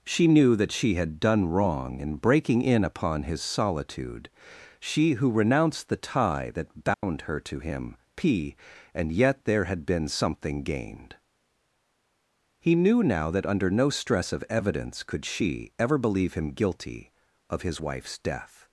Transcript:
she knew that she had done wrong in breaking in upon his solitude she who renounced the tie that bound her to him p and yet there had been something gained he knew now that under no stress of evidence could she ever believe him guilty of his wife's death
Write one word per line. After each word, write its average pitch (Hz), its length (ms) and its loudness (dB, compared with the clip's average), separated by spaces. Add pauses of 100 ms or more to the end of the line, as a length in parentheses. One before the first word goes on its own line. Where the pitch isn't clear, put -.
she - 240 2
knew 147 280 8
that 101 160 0
she 107 240 0
had 80 240 -2
done 110 260 4
wrong 78 540 0
in 73 160 -4
breaking 123 460 2
in 120 220 4
upon 80 400 -2
his 78 180 -4
solitude 69 880 -4 (500)
she 156 340 0
who 123 180 2
renounced 120 580 2
the 110 80 0
tie 73 540 -2
that 76 320 -8
bound 95 380 -2
her 76 200 -6
to - 180 -10
him 65 380 -8 (180)
p 90 400 0 (380)
and 80 180 -2
yet 127 340 2
there 107 200 2
had 85 200 -6
been 82 220 0
something 76 560 -4
gained 57 520 -8 (1400)
he 170 160 4
knew 208 280 4
now 82 280 2
that 92 140 0
under 95 240 0
no 123 200 2
stress - 420 -2
of 78 180 -6
evidence 90 540 -4
could - 220 -8
she 64 540 -4
ever 127 180 0
believe 95 360 0
him 78 180 -4
guilty 67 600 -6 (380)
of 82 140 -6
his 82 180 -6
wife's 69 400 -8
death - 540 -8